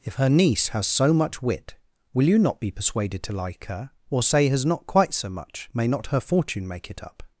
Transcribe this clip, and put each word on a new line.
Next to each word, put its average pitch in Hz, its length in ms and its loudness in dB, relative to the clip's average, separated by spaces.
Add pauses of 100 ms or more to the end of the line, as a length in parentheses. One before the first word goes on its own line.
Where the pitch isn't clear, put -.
If - 120 -8
her 131 140 4
niece 147 400 4
has 104 180 -2
so 143 260 2
much 160 280 0
wit, - 340 -6 (380)
will 135 140 4
you 208 120 6
not 180 200 2
be 104 120 -4
persuaded 98 520 -4
to 107 100 -8
like 92 320 -8
her; 107 260 -10 (180)
or 123 140 0
say 147 260 4
has 131 160 0
not 165 220 0
quite - 260 2
so - 160 -6
much, - 440 -12
may 117 140 0
not 120 200 -2
her 139 120 0
fortune 139 480 -2
make 90 220 -10
it - 140 -14
up? - 200 -16 (160)